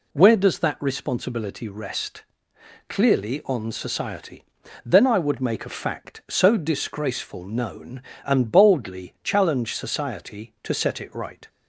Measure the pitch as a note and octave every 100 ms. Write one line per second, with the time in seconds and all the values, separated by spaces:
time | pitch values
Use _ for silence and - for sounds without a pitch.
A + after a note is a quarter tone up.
0 | _ C#3+ G3 A3 F#3 - D#3+ - C#3 C3
1 | - B2 - A#2+ G#2+ - A2 G2+ G#2 -
2 | - - _ _ _ _ - - _ -
3 | A#3+ C#3+ G#2 C#3 - B2 A2 - A#2+ -
4 | B2 F2 - E2+ _ _ - - A#2 F3
5 | B3+ G#3+ D3 C3 B2+ A2 A2 - B2+ D#2+
6 | - - - - F#3+ A3+ D#3 D3+ - -
7 | D3 - - F#2+ F#2 A#2 A2 D#2 D#2+ B2+
8 | - - - C3+ A#2 E3+ G#3+ E3 G2 F#2
9 | F2+ _ - G#3 F#3 C3+ A2+ - B2+ -
10 | C#3+ F#2+ - G#2 A2+ _ - - - -
11 | G#2 A#2+ G#2 - - _